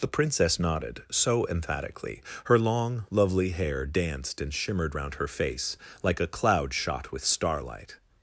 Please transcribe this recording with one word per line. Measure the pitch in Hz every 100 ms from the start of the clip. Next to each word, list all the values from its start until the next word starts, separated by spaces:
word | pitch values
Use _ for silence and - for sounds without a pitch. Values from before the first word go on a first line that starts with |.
The | 127 -
Princess | 151 - 85 -
nodded | 85 78 67 - -
so | - - 120 92
emphatically | 85 - 73 - - - 53 - -
her | - 120
long, | 113 117 117 120 101
lovely | 104 98 92 92
hair | 82 78 67
danced | 71 90 85 69 64 -
and | 73
shimmered | 73 - 95 80
round | 71 71
her | - 71
face | - 76 62 - - - -
like | 95 87
a | 87
cloud | - 117 90 69
shot | - - 65 -
with | -
starlight. | - - 87 76 62 52 - - _ _